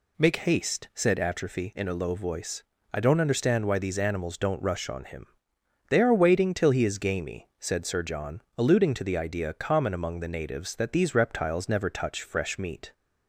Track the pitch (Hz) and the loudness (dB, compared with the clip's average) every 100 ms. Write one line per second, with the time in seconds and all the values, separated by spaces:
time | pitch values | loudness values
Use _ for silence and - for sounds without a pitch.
0 | _ - 160 - - 151 - - - - | _ 2 2 2 0 0 0 -8 -10 -2
1 | 117 95 87 - 90 - 92 - 98 87 | 0 2 0 -4 -6 -6 -6 -6 -4 -2
2 | 90 90 90 82 - - _ _ _ - | -2 -2 -4 -6 -8 -12 _ _ _ 0
3 | 120 160 156 131 131 117 104 98 95 95 | 2 4 2 0 2 0 2 0 0 0
4 | 104 98 87 - 98 92 95 87 - 65 | 0 -2 -6 -2 -2 0 -2 -4 -6 -8
5 | - - - _ _ _ _ _ _ 165 | -12 -16 -18 _ _ _ _ _ _ 4
6 | 247 220 175 185 190 180 156 131 110 98 | 6 6 6 6 4 4 4 6 2 2
7 | 98 95 73 58 _ _ - 90 85 92 | -2 -2 -6 -12 _ _ -4 -4 -2 -4
8 | 80 76 73 80 _ - 120 202 185 120 | -2 -6 -6 -10 _ 0 4 6 4 0
9 | 95 85 82 87 80 - - 156 120 90 | -2 -2 -2 -4 -4 -6 0 0 0 -2
10 | 85 85 85 85 78 71 92 - 113 165 | -4 -4 -6 -6 -6 -6 -8 -6 -2 0
11 | 180 117 113 - 80 80 92 104 98 - | 2 2 2 0 -2 -2 -2 0 -2 -4
12 | 76 - - - 76 - 92 - - _ | -6 -8 -4 -4 -4 -6 -8 -8 -16 _
13 | _ _ | _ _